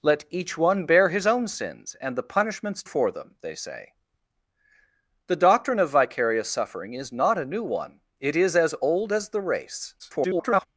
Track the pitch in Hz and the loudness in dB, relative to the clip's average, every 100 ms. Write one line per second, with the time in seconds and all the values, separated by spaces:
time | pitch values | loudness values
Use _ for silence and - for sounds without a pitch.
0 | 151 147 - 180 175 - 165 196 156 170 | 2 0 -2 -8 -6 0 2 2 4 6
1 | 190 190 190 247 226 - 95 60 - - | 6 2 0 0 -2 -6 -8 -10 -16 -8
2 | 135 123 - - 220 196 208 196 - 147 | -6 -6 -2 -2 -2 -4 -8 -8 -6 0
3 | 110 80 - _ 82 78 90 60 - _ | 0 -2 -14 _ -10 -10 -12 -12 -16 _
4 | _ _ _ _ _ _ _ _ _ _ | _ _ _ _ _ _ _ _ _ _
5 | _ _ - 170 175 233 262 233 160 143 | _ _ -4 4 6 6 2 0 4 4
6 | 127 - 117 113 107 - 104 90 98 123 | 4 0 0 0 -2 -4 -4 -6 -10 -12
7 | 139 120 170 208 135 202 190 95 69 _ | -10 0 0 0 -2 -6 -4 -6 -6 _
8 | _ _ 139 156 185 165 160 147 135 175 | _ _ -2 2 2 4 2 0 0 0
9 | 214 214 208 214 185 101 - - - _ | -2 -4 -4 -6 -2 -4 -6 -14 -16 _
10 | - - 185 180 - 196 - | -10 -4 0 0 2 0 0